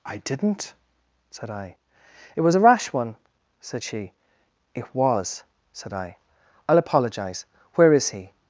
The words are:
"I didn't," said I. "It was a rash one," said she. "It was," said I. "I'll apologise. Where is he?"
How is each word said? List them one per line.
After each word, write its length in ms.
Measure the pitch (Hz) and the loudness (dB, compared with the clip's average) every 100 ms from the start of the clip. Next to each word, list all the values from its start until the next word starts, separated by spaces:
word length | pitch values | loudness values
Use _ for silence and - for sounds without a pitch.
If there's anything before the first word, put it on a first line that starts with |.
"I 120 | - 104 | -12 -12
didn't," 560 | - 135 208 196 - _ _ _ _ _ _ | -8 -2 -2 -4 -8 _ _ _ _ _ _
said 200 | - 110 | -16 -12
I. 260 | 104 95 - _ _ _ - - - | -10 -12 -16 _ _ _ -20 -12 0
"It 60 | |
was 140 | 165 | 2
a 60 | 185 | 6
rash 320 | 226 240 - | 6 6 0
one," 240 | 135 117 110 _ _ _ _ | -4 -6 -10 _ _ _ _
said 240 | - 123 | -12 -10
she. 300 | - 113 95 _ _ _ _ _ _ | -8 -10 -10 _ _ _ _ _ _
"It 200 | - - | -14 -8
was," 500 | 127 131 110 90 - _ _ _ | -2 0 0 -4 -12 _ _ _
said 200 | - - | -18 -10
I. 260 | 98 90 - _ _ _ _ - | -10 -10 -14 _ _ _ _ 2
"I'll 100 | 165 | 2
apologise. 680 | 170 151 120 107 95 90 - _ _ | 4 0 0 -6 -10 -10 -18 _ _
Where 180 | - 165 | 4 6
is 180 | 147 - | 6 2
he?" 200 | 104 95 _ | -8 -16 _